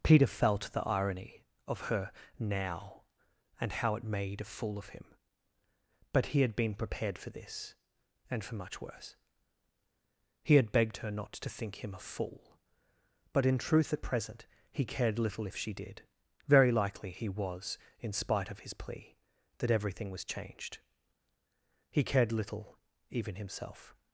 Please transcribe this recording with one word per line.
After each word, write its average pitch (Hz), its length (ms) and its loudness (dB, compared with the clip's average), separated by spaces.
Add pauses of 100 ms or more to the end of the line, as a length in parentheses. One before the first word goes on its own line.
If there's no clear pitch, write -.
Peter 143 240 10
felt - 460 0
the 110 80 -2
irony 98 600 -2 (240)
of 123 200 -6
her 95 240 -2 (280)
"now" 98 640 -4 (560)
and 110 140 -2
how 107 220 0
it - 80 -8
made 101 380 -4
a 104 40 -6
fool 107 320 -6
of 101 120 -10
him, - 260 -16 (960)
but 131 160 4
he 143 140 2
had 120 140 2
been 113 180 0
prepared 107 460 -4
for - 100 -10
this - 460 -12 (540)
and 113 140 -2
for 117 120 -8
much 92 260 -8
worse. - 340 -14 (1300)
He 156 120 6
had 120 160 6
begged 117 260 2
her 107 140 -6
not 104 220 -6
to - 160 -6
think - 340 -8
him 101 100 -8
a 95 60 -12
fool, - 600 -8 (720)
but 135 140 2
in 131 140 4
truth 156 340 4
at - 80 -4
present - 460 -4 (240)
he 131 140 0
cared 113 340 2
little 110 260 0
if 95 100 -6
she - 180 -4
did. - 280 -10 (460)
Very 135 240 8
likely 101 400 0
he 107 180 -4
was 95 480 -6 (220)
in 110 120 -4
spite 101 380 0
of - 100 -10
his - 140 -12
plea - 420 -10 (440)
that 117 120 2
everything 104 380 0
was 92 160 -8
changed: - 540 -10 (1120)
he 147 120 2
cared 120 280 4
little 104 440 -4 (340)
even 107 260 -4
himself. - 580 -10 (200)